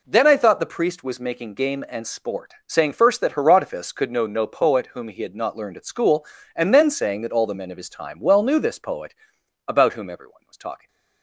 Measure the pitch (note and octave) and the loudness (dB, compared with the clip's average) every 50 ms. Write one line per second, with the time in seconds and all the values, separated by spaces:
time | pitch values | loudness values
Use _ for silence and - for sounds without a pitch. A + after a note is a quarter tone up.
0 | _ C3 C3+ A3+ C#4 D4+ C#4+ - - A3+ G3+ - E3 D3+ - - E3 F3+ F3 - | _ 2 2 4 6 6 4 6 6 4 4 2 -2 -6 -4 -4 -4 -4 -4 -6
1 | - C3 A#2+ A#2+ B2 B2 A#2+ - A#2+ G#2+ G2+ B2 C3+ C3+ C#3 C#3 C3 - B2 A2+ | -8 -8 -8 -6 -6 -8 -8 -8 -10 -12 -4 -4 -2 -2 -2 -6 -8 -8 -10 -10
2 | A2+ - - - _ A#2+ G#2 F2+ - _ - _ _ - - E3 D#3 D3 - - | -10 -10 -14 -10 _ -8 -8 -8 -10 _ -20 _ _ -2 0 0 0 0 2 2
3 | A3+ A#3+ A3 - G3 D#3 - D3 C#3 D3+ F3 F#3+ D3+ - - F2 F2 - - - | 2 2 2 0 -4 -2 -2 2 4 6 6 6 4 0 -10 -10 -10 -12 -6 -6
4 | C#3 B2 A#2+ A#2+ A2+ G#2+ G#2 A2+ A2 G#2 - - F3 D#3+ C3+ B2+ A#2+ - - B2+ | -4 -2 -2 -2 -2 -2 -2 -2 -4 -4 -2 0 2 2 2 2 -2 -4 -12 -12
5 | A#2 A2 F#2+ G#2 A2 F#2+ F#2+ A2 A#2 G#2 - A2 G#2+ G2 F2 F2 _ - - - | -12 -10 -8 -8 -8 -8 -6 -6 -6 -6 -6 -6 -10 -10 -10 -14 _ -12 -6 0
6 | A#3+ F#3+ D3+ D#3 - - - - - _ _ - E3 F#3 A#3+ C#4+ D#4+ D4+ - - | 2 2 2 2 0 -12 -20 -20 -20 _ _ -4 0 4 6 6 6 4 0 -2
7 | A#2 G#2 G2+ G#2 A2+ A2+ A2 A#2 A2+ G#2+ G2 F#2+ F#2+ F2+ F2+ E2+ F2+ - - - | -2 -2 -2 -4 -6 -4 0 0 0 0 -4 -8 -8 -10 -12 -14 -14 -16 -14 -12
8 | D#2+ D2 D2+ E2 G#2 E3 G3 G3+ G#3+ B3 D4+ D#4 F#3+ A#2 - - - A2 F2 D2+ | -12 -12 -12 -4 2 4 4 4 4 2 0 0 0 -2 -4 -6 -8 -8 -8 -8
9 | D2+ D#2 _ _ _ _ _ _ _ _ _ _ _ - A2+ C#3 C3 A#2 - A#2+ | -8 -14 _ _ _ _ _ _ _ _ _ _ _ -2 2 2 2 2 2 -4
10 | G#2 F2+ F2 D2+ C#2 A#1+ _ _ _ _ _ _ - D#2+ C2+ _ _ _ _ _ | -10 -10 -12 -14 -16 -20 _ _ _ _ _ _ -12 -12 -12 _ _ _ _ _
11 | _ _ _ _ | _ _ _ _